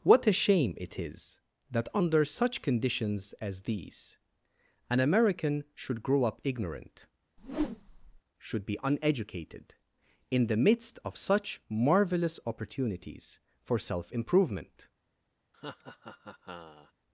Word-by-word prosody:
What 255 Hz, -, +8 dB
a 215 Hz, -, +6 dB
shame 190 Hz, -, +4 dB
it 90 Hz, -1 st, -9 dB
is -, -, -7 dB, 0.3 s
that 115 Hz, -1 st, -1 dB
under 160 Hz, -6 st, +4 dB
such 245 Hz, -, 0 dB
conditions 110 Hz, -6 st, -1 dB
as 95 Hz, -3 st, -6 dB
these 100 Hz, -7 st, -6 dB, 0.7 s
an 125 Hz, +1 st, +3 dB
American 155 Hz, -, +3 dB
should 115 Hz, -4 st, -6 dB
grow 135 Hz, 0 st, +3 dB
up 115 Hz, -3 st, -1 dB
ignorant, 115 Hz, -, -6 dB, 1.3 s
should 105 Hz, -3 st, -6 dB
be 105 Hz, 0 st, -4 dB
uneducated 135 Hz, -, -2 dB, 0.6 s
in 125 Hz, -2 st, +3 dB
the 110 Hz, -1 st, 0 dB
midst 230 Hz, -, +3 dB
of -, -, -6 dB
such 205 Hz, +1 st, +1 dB
marvelous 170 Hz, -, +3 dB
opportunities 110 Hz, -3 st, -6 dB, 0.2 s
for -, -, 0 dB
self 85 Hz, 0 st, 0 dB
improvement! 120 Hz, -, 0 dB
130 Hz, 105 wpm, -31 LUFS, 110-175 Hz, 1.3 s, What